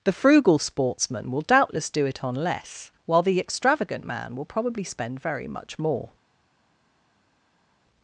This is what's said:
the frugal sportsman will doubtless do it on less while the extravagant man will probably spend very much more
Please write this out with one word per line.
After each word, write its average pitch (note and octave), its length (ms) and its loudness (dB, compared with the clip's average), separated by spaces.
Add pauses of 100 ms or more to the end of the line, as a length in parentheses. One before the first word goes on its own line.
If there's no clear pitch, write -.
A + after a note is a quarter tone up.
the F#3+ 100 2
frugal C4+ 440 6
sportsman B2 720 -2
will C3+ 140 -4
doubtless B3+ 480 2
do D3 160 0
it - 160 -6
on B2+ 100 -4
less - 580 -8 (140)
while E3 160 4
the F3+ 180 2
extravagant F#3+ 640 -2
man A#2 320 -8
will C#3+ 120 -10
probably A3+ 360 -4
spend B2+ 360 -8
very C#3+ 280 -6
much - 300 -12
more D#3 320 -2 (1900)